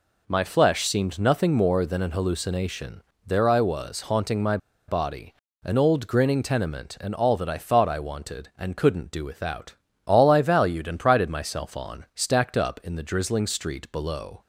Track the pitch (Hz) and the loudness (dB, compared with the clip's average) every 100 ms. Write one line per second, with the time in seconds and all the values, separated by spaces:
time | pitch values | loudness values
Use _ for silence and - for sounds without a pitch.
0 | _ _ _ 92 90 - 127 85 - 104 | _ _ _ -2 0 4 4 4 -2 0
1 | 95 92 107 151 185 139 92 92 85 90 | -2 0 2 2 2 2 4 2 0 -2
2 | 92 90 92 87 - 90 92 - 69 50 | -2 -2 -2 -2 -4 -4 -4 -6 -12 -16
3 | _ _ - 95 117 117 107 76 62 - | _ _ -2 2 4 4 2 -2 -6 -12
4 | - 110 104 107 104 104 _ _ - 92 | -2 -2 0 -2 0 -2 _ _ -4 -2
5 | 73 67 - _ _ _ - 117 151 160 | -2 -6 -16 _ _ _ -2 2 4 2
6 | 110 120 131 139 123 131 87 67 - - | 0 0 2 0 -2 -2 -2 -6 -12 -10
7 | 98 104 123 104 82 80 - 120 95 76 | -8 0 0 2 -2 -6 2 4 4 -2
8 | 73 73 - 62 - - 92 90 151 90 | -6 -10 -12 -14 -14 -8 -8 2 2 2
9 | 64 80 73 - 85 69 - _ _ _ | -8 -8 -8 -6 -6 -6 -14 _ _ _
10 | - 104 143 151 143 170 98 82 78 85 | 4 6 8 6 4 2 2 0 -6 -2
11 | 127 127 85 76 - - 73 67 55 62 | 4 4 2 -4 -6 -8 -8 -10 -10 -14
12 | - - - 127 127 120 67 - 87 82 | -16 -8 0 2 2 0 -2 -4 -8 -8
13 | 76 92 90 92 104 - 80 67 - 78 | -2 -2 0 -2 -2 -4 -6 -8 -8 -6
14 | 78 76 50 - | -6 -6 -10 -16